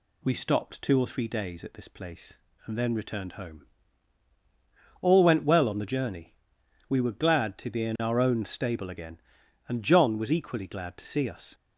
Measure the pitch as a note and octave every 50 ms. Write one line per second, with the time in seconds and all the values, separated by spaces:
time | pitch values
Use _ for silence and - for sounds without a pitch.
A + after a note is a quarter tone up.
0 | _ _ _ _ - C3 B2 - - - D3+ A#2 - _ - - - - C#3 C3
1 | B2 A2+ - - A#2 G#2+ - A2 G2+ F2+ F2 E2+ - - - - - - _ -
2 | G#2+ G#2+ - - - - - _ _ _ _ _ _ - A2 A2+ B2 A#2+ A#2 A2
3 | G#2 - - G2+ F#2+ F2+ - - G2 E2 D#2 D2+ - _ _ _ _ _ _ _
4 | _ _ _ _ _ _ _ _ _ _ _ _ _ _ _ _ _ _ _ _
5 | - F3+ F#3 F#3+ F3 E3+ D#3+ D#3 - C#3+ D#3+ E3+ C#3 A2 G2+ G#2 G2+ F#2 B2+ C3
6 | C3 A#2 F#2+ E2+ E2 - _ _ _ _ _ _ _ _ _ _ _ _ C#3 C3
7 | B2 A#2+ G2+ _ D#3 E3 D#3+ C#3+ A2+ G#2+ G2 - - B2 G#2+ A#2 A2 A2+ A2 A2
8 | A#2 A2+ A#2 A#2+ B2+ C3 B2 A#2 G2+ - - - C#3 A#2+ A#2+ G#2 G2+ F2+ F2+ E2+
9 | E2 E2 E2 - _ _ _ _ _ _ _ _ _ - B2 A#2+ G#2 - E3+ F3+
10 | D3+ A#2 A2 G#2+ A2+ A2 D#3 E3+ - - - A2 G2 F2+ - G2 F2+ F2 - -
11 | - - - D3 C#3 G#2+ E2 - - - - _ _ _ _